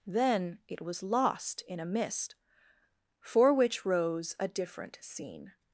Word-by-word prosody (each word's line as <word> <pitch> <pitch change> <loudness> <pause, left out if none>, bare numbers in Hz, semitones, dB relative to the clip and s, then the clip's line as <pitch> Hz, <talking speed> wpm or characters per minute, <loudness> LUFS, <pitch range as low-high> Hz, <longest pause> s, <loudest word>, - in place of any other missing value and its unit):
Then 205 -4 +1
it - - -10
was 175 +1 -7
lost 240 +7 0
in 180 -2 -8
a 165 - -7
mist, 215 +5 -3 0.8
for 255 +5 +6
which 240 -5 +2
rose 165 -3 0
a 195 - -1
different 185 -2 -8
scene. - - -12
190 Hz, 135 wpm, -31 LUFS, 175-230 Hz, 0.8 s, for